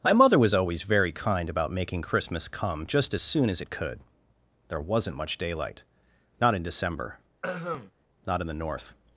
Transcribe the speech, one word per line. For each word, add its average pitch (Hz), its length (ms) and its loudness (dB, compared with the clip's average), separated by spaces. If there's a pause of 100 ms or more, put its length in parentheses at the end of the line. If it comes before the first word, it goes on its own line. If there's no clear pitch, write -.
My 170 100 4
mother 240 260 8
was 107 160 6
always 87 260 2
very 101 300 2
kind 90 360 -2
about 82 240 -2
making 90 300 -4
Christmas - 460 -2
come 80 400 -6
just - 260 0
as 98 80 -2
soon 135 300 0
as 90 120 -2
it - 120 -10
could. 67 300 -8 (680)
There 80 120 -6
wasn't 98 360 -2
much 78 220 -6
daylight. 80 440 -6 (560)
Not 120 140 4
in 92 80 -2
December. 85 580 -4 (1040)
Not 87 160 -2
in 85 60 2
the 80 60 4
North. 78 400 -6 (240)